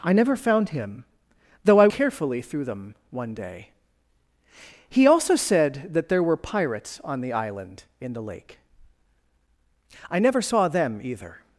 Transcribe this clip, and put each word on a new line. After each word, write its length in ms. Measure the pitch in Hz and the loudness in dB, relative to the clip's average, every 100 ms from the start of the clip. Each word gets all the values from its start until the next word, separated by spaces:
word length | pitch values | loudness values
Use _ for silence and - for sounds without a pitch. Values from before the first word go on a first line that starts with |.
I 100 | 170 | 2
never 220 | 196 240 | 2 2
found 340 | 262 233 220 214 | 0 2 2 0
him, 360 | 147 101 104 - _ _ _ _ _ | -4 -8 -12 -20 _ _ _ _ _
though 160 | 202 208 | 6 8
I 80 | 208 | 8
carefully 520 | 208 277 - 143 123 | 4 -2 -2 -4 -4
through 240 | - 151 127 | -6 -6 -6
them 300 | 101 98 - _ | -8 -12 -20 _
one 240 | 123 117 | -10 -8
day. 360 | 110 92 90 101 _ _ _ _ _ _ _ _ - - - _ | -10 -12 -12 -18 _ _ _ _ _ _ _ _ -20 -20 -20 _
He 180 | 254 269 | 4 6
also 300 | 330 - 349 | 4 2 0
said 540 | - 180 147 135 139 | 2 2 2 -2 -4
that 160 | 160 156 | -4 0
there 160 | 185 | 0
were 120 | 170 156 | 0 -2
pirates 640 | - 214 156 107 - - | -2 -4 -4 -6 -10 -14
on 180 | - 135 | -8 -8
the 100 | 127 | -4
island 520 | 113 110 98 92 98 _ _ | -4 -4 -8 -14 -18 _ _
in 140 | 131 | -12
the 80 | 117 | -10
lake. 380 | 107 92 - - _ _ - _ _ _ _ _ _ _ _ _ _ - - | -10 -12 -18 -20 _ _ -20 _ _ _ _ _ _ _ _ _ _ -20 -6
I 100 | 175 | 0
never 220 | 240 254 | 2 2
saw 260 | - 226 180 | 0 2 2
them 320 | 175 139 107 | 0 -2 -4
either. 380 | 127 113 87 - _ | -8 -10 -12 -20 _